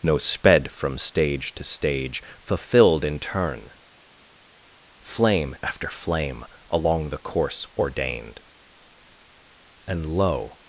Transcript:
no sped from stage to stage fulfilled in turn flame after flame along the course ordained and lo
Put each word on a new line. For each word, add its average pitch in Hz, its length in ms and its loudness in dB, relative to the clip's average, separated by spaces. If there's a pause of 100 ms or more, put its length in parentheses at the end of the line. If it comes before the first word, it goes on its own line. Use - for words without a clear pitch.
no 80 140 4
sped 76 540 4
from 67 260 -6
stage 71 580 -2
to - 80 -12
stage 67 600 -4 (160)
fulfilled 92 640 6
in 76 160 -2
turn 71 520 -4 (1300)
flame 90 640 0
after - 260 -8
flame 71 560 -4 (260)
along 82 380 0
the 73 100 -6
course - 480 -4 (100)
ordained 65 640 -4 (1500)
and 85 200 -4
lo 80 500 -2 (120)